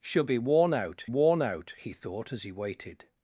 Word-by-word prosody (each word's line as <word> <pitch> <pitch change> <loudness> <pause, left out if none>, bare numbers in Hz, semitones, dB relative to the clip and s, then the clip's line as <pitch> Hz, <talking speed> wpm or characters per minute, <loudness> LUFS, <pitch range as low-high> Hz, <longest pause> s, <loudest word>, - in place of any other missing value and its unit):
"She'll 165 - +1
be 130 -4 0
worn 155 +7 +4
out 140 - -4
worn 150 +6 +4
out," 125 - -4
he - - -11
thought 115 +5 -10
as 115 -6 -7
he 100 - -11
waited. 100 0 -9
130 Hz, 205 wpm, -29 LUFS, 110-155 Hz, -, worn